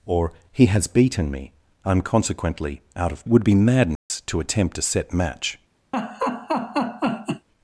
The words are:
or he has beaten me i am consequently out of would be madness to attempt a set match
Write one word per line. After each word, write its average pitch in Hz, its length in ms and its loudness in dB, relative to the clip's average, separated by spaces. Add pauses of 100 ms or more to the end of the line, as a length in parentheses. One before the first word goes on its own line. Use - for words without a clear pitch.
or 85 280 0 (180)
he 127 160 6
has 98 200 0
beaten 120 420 2
me 69 240 -10 (320)
i 98 60 0
am 92 100 4
consequently 80 800 -2 (140)
out 87 160 -2
of - 180 -12
would 117 160 6
be 101 100 6
madness 107 720 2
to 87 140 -2
attempt 85 380 -2
a - 40 -6
set - 300 -4
match 87 460 -4 (2000)